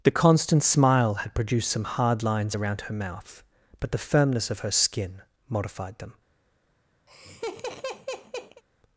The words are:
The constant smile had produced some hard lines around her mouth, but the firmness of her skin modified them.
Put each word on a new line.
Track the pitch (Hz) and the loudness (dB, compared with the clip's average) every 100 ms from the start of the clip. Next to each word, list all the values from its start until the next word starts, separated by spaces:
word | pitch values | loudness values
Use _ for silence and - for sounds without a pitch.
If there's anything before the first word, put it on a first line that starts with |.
The | - | 4
constant | - 170 160 - 156 | 6 6 6 4 2
smile | - 151 135 131 117 | 4 4 6 6 2
had | 101 - | -2 -4
produced | - 110 120 - | -4 -2 -2 -2
some | 113 | -4
hard | 104 - 120 113 | -4 -2 0 0
lines | 113 110 104 | 0 -2 -2
around | 104 104 101 | -4 -4 -6
her | - | -8
mouth, | 107 98 87 - - _ _ _ - | -8 -8 -10 -16 -20 _ _ _ -10
but | - | -6
the | - | -6
firmness | - 151 139 123 - | 2 4 4 0 -4
of | 104 | -6
her | 107 | -2
skin | - - - 92 95 - _ _ | 0 0 -2 -8 -10 -20 _ _
modified | 110 98 - 92 107 | -4 -4 -8 -12 -12
them. | - - _ _ _ _ _ _ _ _ _ - - - 453 370 494 - 523 - - 494 - 480 - - _ _ _ | -16 -18 _ _ _ _ _ _ _ _ _ -20 -20 -10 -10 -8 -10 -8 -10 -8 -10 -12 -10 -14 -14 -20 _ _ _